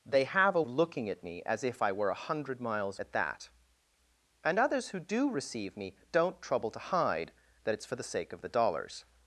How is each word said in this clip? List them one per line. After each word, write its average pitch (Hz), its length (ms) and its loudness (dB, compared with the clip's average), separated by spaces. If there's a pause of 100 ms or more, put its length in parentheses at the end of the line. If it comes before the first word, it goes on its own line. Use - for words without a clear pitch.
They 139 180 6
have 190 320 4
a 170 100 6
looking 123 440 0
at - 140 -6
me 87 220 -8
as 110 180 0
if 120 180 0
I 101 100 4
were 101 180 2
a 90 40 0
hundred 135 460 -4
miles 107 400 -2
at - 140 -10
that. 82 380 -2 (920)
And 170 140 2
others 277 320 0
who 190 100 -6
do 247 300 0
receive 117 460 -4
me 98 180 -6 (180)
don't 170 300 2
trouble 117 300 0
to - 60 -12
hide 101 540 0 (320)
that 110 100 0
it's 107 140 -4
for - 100 -6
the 113 80 -10
sake - 280 -4
of 87 80 -12
the 92 80 -10
dollars. 90 560 0 (220)